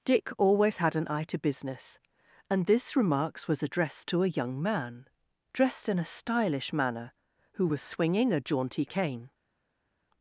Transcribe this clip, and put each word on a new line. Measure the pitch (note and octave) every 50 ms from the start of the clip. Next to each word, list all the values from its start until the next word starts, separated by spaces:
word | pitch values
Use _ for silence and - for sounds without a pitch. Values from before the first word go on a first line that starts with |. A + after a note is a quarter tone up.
| _
Dick | - C4 - _ - C4 -
always | G3+ F#3+ G3+ G3+ G#3 G#3+ G#3
had | - F3 D#3+ D#3+
an | D#3+ E3+ -
eye | D3+ D3+ D#3
to | - -
business, | D3+ - D3+ C3+ - - C3+ C3 - - - - - _ _ _ _ _ _ - - _ _
and | G3 F#3+ F3
this | G3 G#3+ B3 - - -
remarks | C#4+ A#3 F3 D3 C3+ D3+ D#3 - - -
was | - D#3+ -
addressed | D#3+ C#3 - F3 E3+ C#3 - - -
to | - F3+ F3 F#3
a |
young | F#3+ D3+ D3+ B2 B2 C3 C3+
man, | D#3+ G#3 A3+ E3+ B2+ A#2+ A#2+ A#2+ C3 _ _ _ _ _ _ _ _ _ -
dressed | - C4 B3+ - - -
in | - G3+ F3+
a | E3
stylish | - - - - - A#3 A#3+ A3+ F#3 C#3+ C3+ - - -
manner, | D3+ C3+ B2+ A#2 A#2 A#2 B2 _ _ _ _ _ _ _ _ _
who | - F#3
was | E3 D3+ C3+
swinging | - - - - E3+ D#3+ F3 G#3 B3+ B3+
a | F#3 C#3+
jaunty | B2 - D#3+ C3 B2+ B2+ - - D3
cane. | - - F#3+ F#3+ D3+ B2+ A#2 A#2 B2+ _ _ _ _ _ _ _ _ _ _ _ _ _ _ _ _ _ _